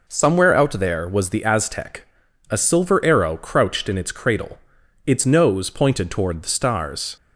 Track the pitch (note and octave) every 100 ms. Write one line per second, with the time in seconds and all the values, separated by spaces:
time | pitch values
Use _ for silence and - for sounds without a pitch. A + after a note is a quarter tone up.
0 | _ - D3 F3 F3+ C3+ C#3+ G2+ F#2 E2
1 | E2+ G2+ F#2 A2 A2 A2 - - - -
2 | _ _ _ _ _ - - E3+ F#3 G3
3 | - C#3+ E2 D#2+ - D3+ G2+ - - F#2+
4 | F2 - C3 G2+ - - _ _ _ _
5 | - B2 C3 D#3 D#3 F#2+ F#2 - C#3 B2
6 | F2 - F#2 E2 - - C3 G#2+ D2 C2+
7 | - - _